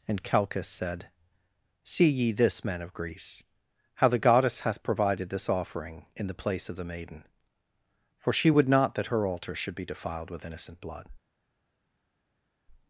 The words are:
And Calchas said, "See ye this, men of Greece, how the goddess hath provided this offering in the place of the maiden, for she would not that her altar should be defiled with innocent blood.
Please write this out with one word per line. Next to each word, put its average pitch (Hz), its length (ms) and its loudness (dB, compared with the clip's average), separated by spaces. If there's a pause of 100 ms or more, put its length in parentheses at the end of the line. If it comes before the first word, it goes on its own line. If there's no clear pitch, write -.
And 101 160 -2
Calchas 101 440 0
said, 87 420 -4 (720)
"See - 260 4
ye 123 220 2
this, 107 340 2
men 90 160 -4
of 87 120 -10
Greece, - 500 -6 (520)
how 135 120 4
the 120 120 2
goddess 123 420 6
hath - 220 -4
provided 98 460 0
this 95 200 -2
offering 82 680 -6
in 101 120 -6
the 90 60 -6
place 95 360 -2
of 90 60 -8
the 87 100 -8
maiden, 85 400 -10 (920)
for - 160 0
she - 180 4
would 143 180 6
not 135 260 4
that 107 140 -4
her 110 180 0
altar 90 280 -4
should 92 200 -6
be 92 120 -8
defiled 82 440 -8
with 85 160 -10
innocent 82 340 -6
blood. 82 300 -12 (1800)